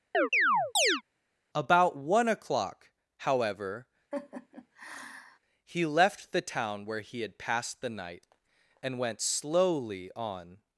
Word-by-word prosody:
About 175 +2 +5
one 200 +12 +2
o'clock, 220 - -3 0.3
however, - - -2 1.8
he 175 -1 -2
left 175 +8 +3
the 180 - +2
town 105 -8 -5
where 110 0 -5
he 115 +3 -11
had - - -8
passed 120 +2 -4
the 125 - -3
night, 90 -5 -12 0.6
and 130 -1 -5
went 115 -4 -4
slowly 145 - 0
on. 95 -3 -9
125 Hz, 100 wpm, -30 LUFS, 105-170 Hz, 1.8 s, About